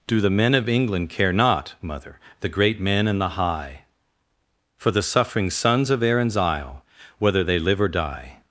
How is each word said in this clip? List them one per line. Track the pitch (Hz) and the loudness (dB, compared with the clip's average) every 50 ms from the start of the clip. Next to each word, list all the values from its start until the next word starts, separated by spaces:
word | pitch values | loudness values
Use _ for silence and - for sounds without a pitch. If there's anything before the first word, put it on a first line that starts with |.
| _ | _
Do | - 117 110 | 0 0 2
the | 101 98 | 2 2
men | 95 101 110 123 139 | 4 4 4 4 2
of | 131 113 | 2 0
England | 117 117 123 131 110 98 87 85 78 | 0 0 0 0 0 -2 -4 -4 -4
care | - - 98 92 90 | -2 0 0 2 4
not, | 101 123 127 101 73 69 - - _ | 2 2 2 2 0 -4 -12 -16 _
mother, | - 82 76 69 - - - _ - - - _ | -10 -10 -10 -10 -12 -16 -20 _ -20 -20 -16 _
The | - 92 | -10 -6
great | 80 98 101 107 110 98 | 0 2 2 2 2 -2
men | 92 98 101 101 104 | -2 -2 0 0 0
and | 107 101 98 | 0 0 -2
the | 95 90 | -2 -4
high, | - 98 90 87 82 78 71 69 67 - _ _ _ _ _ _ _ _ _ _ _ _ _ _ _ _ _ _ _ | -2 -2 -2 -2 -2 -6 -8 -12 -16 -18 _ _ _ _ _ _ _ _ _ _ _ _ _ _ _ _ _ _ _
For | _ - 117 | _ -2 0
the | 92 104 98 | 0 0 -2
suffering | - - 127 117 - - 113 98 90 | 2 2 2 2 2 0 -2 -2 -2
sons | - - - 117 120 131 139 123 | -4 0 0 2 2 2 2 0
of | 135 120 117 | 0 0 2
Erin's | 117 120 120 120 117 101 | 0 0 0 0 0 0
isle, | 104 92 85 78 73 69 64 67 65 _ _ _ - - - _ _ | 0 0 0 -2 -2 -6 -10 -14 -18 _ _ _ -20 -20 -20 _ _
Whether | 107 104 92 95 87 | 2 2 4 4 2
they | 87 90 85 | 2 0 2
live | 80 92 101 95 | 2 0 2 2
or | 104 | 0
die? | 95 82 90 80 76 67 64 64 65 - - _ _ | 0 0 -2 -4 -4 -8 -12 -14 -18 -20 -20 _ _